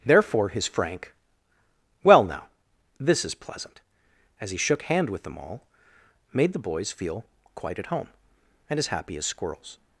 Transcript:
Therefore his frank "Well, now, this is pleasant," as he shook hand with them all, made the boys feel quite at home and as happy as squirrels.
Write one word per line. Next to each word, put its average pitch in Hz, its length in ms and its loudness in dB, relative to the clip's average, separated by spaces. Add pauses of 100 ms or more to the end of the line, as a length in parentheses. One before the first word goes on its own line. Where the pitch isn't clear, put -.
Therefore 127 440 4
his 101 180 -4
frank 90 460 -4 (880)
"Well, 180 200 10
now, 76 240 -8 (520)
this 151 240 2
is 80 120 -8
pleasant," - 460 -16 (580)
as 101 120 -8
he 92 60 -6
shook - 260 0
hand 170 260 0
with 92 140 -8
them - 140 -12
all, 78 300 -14 (680)
made 165 200 2
the - 60 -6
boys 92 320 -4
feel 87 340 -8 (300)
quite 82 240 -8
at 98 80 -10
home 165 220 -6 (600)
and 151 100 -2
as 143 80 -2
happy 80 300 -6
as 76 80 -8
squirrels. - 520 -10 (240)